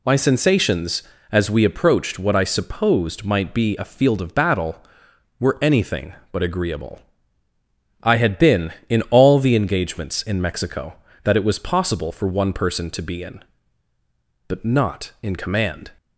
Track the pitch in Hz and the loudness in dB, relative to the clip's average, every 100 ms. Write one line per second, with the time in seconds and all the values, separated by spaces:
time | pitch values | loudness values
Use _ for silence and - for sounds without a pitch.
0 | - 135 147 127 - 196 - 87 85 - | 2 2 2 2 2 2 0 -2 -4 -8
1 | - _ _ 107 104 110 104 - 170 110 | -10 _ _ 0 2 2 2 2 2 2
2 | - - 98 101 92 - 90 - 214 131 | -2 -4 0 0 0 -4 -6 -4 0 0
3 | 82 - 104 101 95 120 113 101 - - | -2 -6 -2 -2 -2 -2 -2 -4 -10 0
4 | 135 104 87 - 170 117 80 - _ _ | 0 0 -2 -2 0 0 -4 -8 _ _
5 | _ _ _ _ 127 - 151 135 92 73 | _ _ _ _ -2 0 2 2 0 -6
6 | 71 - _ 90 87 87 85 73 65 - | -8 -18 _ -4 -2 -2 -4 -6 -10 -16
7 | _ _ _ _ _ _ _ _ _ _ | _ _ _ _ _ _ _ _ _ _
8 | 113 117 117 98 165 101 82 - _ 113 | 0 2 2 4 4 4 -2 -12 _ -2
9 | - 120 139 143 135 113 98 95 90 - | 4 6 8 6 4 2 2 0 -2 -6
10 | 73 - - 95 90 - 82 - 71 - | -8 -8 -4 -2 -2 -4 -8 -8 -10 -16
11 | _ _ - 104 104 101 - 180 185 95 | _ _ 0 2 2 -2 -2 -2 0 -4
12 | 80 - 98 92 98 - 92 - 82 - | -4 -4 -4 0 -2 0 -4 -4 -8 -8
13 | 82 87 87 95 _ _ _ _ _ _ | -8 -10 -10 -16 _ _ _ _ _ _
14 | _ _ _ _ _ 90 113 135 107 - | _ _ _ _ _ -4 0 2 0 -4
15 | - _ 107 92 - 104 104 71 - _ | -16 _ -8 -6 -2 -2 -2 -6 -18 _
16 | _ | _